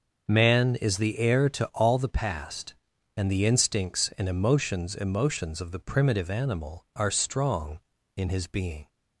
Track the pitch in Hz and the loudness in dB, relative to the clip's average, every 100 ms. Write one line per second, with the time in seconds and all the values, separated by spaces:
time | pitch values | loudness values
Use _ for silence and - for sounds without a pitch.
0 | _ _ - 107 117 120 127 120 110 95 | _ _ 2 6 6 6 4 2 0 2
1 | 110 107 117 127 143 - - - 113 127 | 0 2 2 4 2 0 -6 2 2 2
2 | 131 - 110 78 71 - - _ _ _ | 0 -2 -2 -4 -8 -12 -14 _ _ _
3 | _ - 98 95 104 123 - 107 90 - | _ -2 0 2 4 4 2 0 -4 -4
4 | - - 92 90 104 143 - 92 87 101 | -4 -2 -2 0 2 2 2 -4 -4 -4
5 | 98 98 147 - 82 82 85 87 - 139 | -2 0 -2 -2 -6 -6 -8 -8 -2 2
6 | 139 101 85 104 139 90 76 82 _ - | 2 0 -2 -4 -2 -4 -6 -14 _ -4
7 | 104 - - 135 139 92 80 82 _ _ | -2 0 -2 -2 0 -2 -4 -12 _ _
8 | _ - 92 95 87 101 90 78 73 _ | _ -6 -2 -2 -2 -4 -4 -8 -16 _
9 | _ _ | _ _